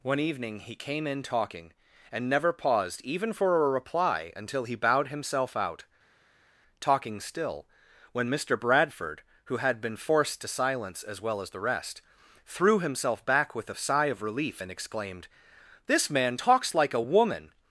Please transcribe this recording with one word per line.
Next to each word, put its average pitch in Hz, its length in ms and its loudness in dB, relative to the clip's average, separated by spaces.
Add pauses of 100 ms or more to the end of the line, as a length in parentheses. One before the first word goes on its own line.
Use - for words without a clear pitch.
One 135 180 0
evening 127 400 -4
he 113 160 -12
came 151 300 -6
in 139 160 -4
talking, 98 520 -4 (380)
and 123 180 -4
never 143 220 4
paused 113 520 0
even 180 300 -4
for 175 340 4
a - 20 4
reply 131 640 0
until 117 300 -6
he 117 100 -4
bowed 127 340 4
himself 139 460 -4
out, 92 300 -4 (960)
talking 127 400 0
still, 87 460 -6 (460)
when 120 180 0
Mister 131 260 0
Bradford, 120 680 2 (220)
who 123 140 -4
had 123 220 0
been 113 160 -6
forced 151 440 2
to - 80 -10
silence 127 540 -4
as 101 180 -10
well 107 220 -2
as 90 80 -8
the 95 100 -10
rest, 107 400 -4 (460)
threw 208 320 2
himself 135 460 -2
back 139 300 2
with 113 140 -6
a 98 60 -10
sigh 147 320 0
of 107 160 -4
relief 110 400 -6
and 92 100 -8
exclaimed, 95 580 -8 (600)
"This 302 220 2
man 127 280 2
talks 247 400 4
like 151 180 4
a 120 80 2
woman!" 123 540 2 (180)